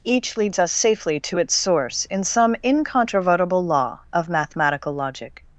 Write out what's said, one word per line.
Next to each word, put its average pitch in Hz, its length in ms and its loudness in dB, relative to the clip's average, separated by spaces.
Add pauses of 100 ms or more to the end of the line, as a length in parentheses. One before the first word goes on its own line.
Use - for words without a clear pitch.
Each 247 340 0
leads 208 220 0
us 175 120 2
safely 214 500 0
to - 180 -4
its 170 160 0
source 151 520 0
in 196 180 -4
some 226 400 2
incontrovertible 185 1000 2
law 139 360 0 (140)
of 170 160 -2
mathematical 151 640 0
logic. 135 500 -8 (140)